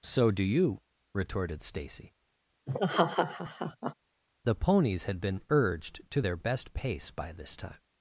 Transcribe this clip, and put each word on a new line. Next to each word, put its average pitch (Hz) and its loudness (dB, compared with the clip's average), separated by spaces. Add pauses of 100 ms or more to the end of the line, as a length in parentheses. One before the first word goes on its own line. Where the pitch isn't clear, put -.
"So 117 4
do 98 2
you," 113 2 (320)
retorted 90 -2
Stacy. - -8 (2250)
The 113 2
ponies 156 4
had 92 -4
been 95 -2
urged 98 0
to 143 2
their 92 0
best - -4
pace - -4
by - -8
this 87 -8
time. - -12 (200)